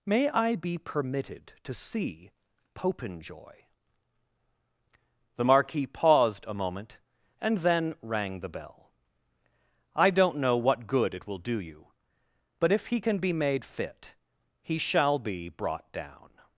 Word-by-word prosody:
"May 230 +8 +3
I 230 -3 +2
be 175 -1 -4
permitted 140 -4 -5
to - - -8
see 90 +5 -6 0.4
Popenjoy?" 95 - -7 1.7
The 120 - -1
Marquis 135 +2 +5
paused 130 -7 +4
a 105 - -5
moment, 100 +2 -6 0.4
and 220 -1 +1
then 165 -2 +2
rang 105 -4 -4
the - - -8
bell. - - -14 1.0
"I 195 - +7
don't 185 -4 +4
know 125 -4 +3
what 120 -1 +1
good 130 +1 +1
it 90 - -10
will 100 -1 -6
do 115 +6 -3
you, 80 -5 -14 0.7
but 165 - +4
if 205 +1 +2
he 240 -1 -1
can 215 -2 0
be 185 -1 0
made 140 -4 0
fit - - -9 0.5
he 160 - -3
shall 145 -2 +3
be 95 -7 -6
brought - - -6
down." - - -12
135 Hz, 140 wpm, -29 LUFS, 105-175 Hz, 1.7 s, I